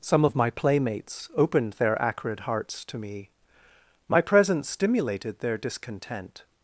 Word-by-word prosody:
Some 155 -3 +4
of 150 - +4
my 120 -1 +3
playmates 135 -5 -1
opened 145 -8 +2
their 110 +1 +1
acrid 115 -2 -3
hearts 110 +2 -5
to 125 - -9
me. 100 -2 -11 0.8
My 170 - +5
presence 195 -5 +4
stimulated 195 - -1
their 115 -2 -2
discontent. 110 -5 -9
120 Hz, 135 wpm, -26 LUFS, 110-155 Hz, 0.8 s, My